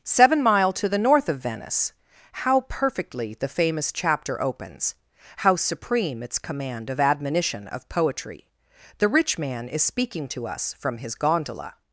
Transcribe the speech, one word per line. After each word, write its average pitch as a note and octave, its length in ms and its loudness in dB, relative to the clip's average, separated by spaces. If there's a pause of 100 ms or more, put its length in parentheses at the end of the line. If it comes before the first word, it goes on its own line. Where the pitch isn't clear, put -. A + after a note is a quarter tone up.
"Seven C4+ 380 6
mile G3 320 6
to G3 160 -2
the G3+ 80 0
north C4+ 320 4
of C#3 100 -2
Venice" - 540 -4 (380)
How C4 300 2
perfectly B2+ 760 -4
the C3+ 120 -2
famous D#3+ 440 0
chapter - 500 -2
opens! G2 540 -4 (420)
How F#3+ 180 4
supreme E3 680 -2
its - 160 -6
command C3 500 -6
of C3 100 -4
admonition C#3+ 680 0
of - 200 -10
poetry! - 640 -2 (480)
The G#3 100 2
rich D4 300 2
man B2+ 320 -6
is D3+ 140 -2
speaking F3 440 -4
to A#2+ 200 -6
us - 260 -6
from B2 260 -4
his A#2 160 -8
gondola. C#3+ 600 -2 (180)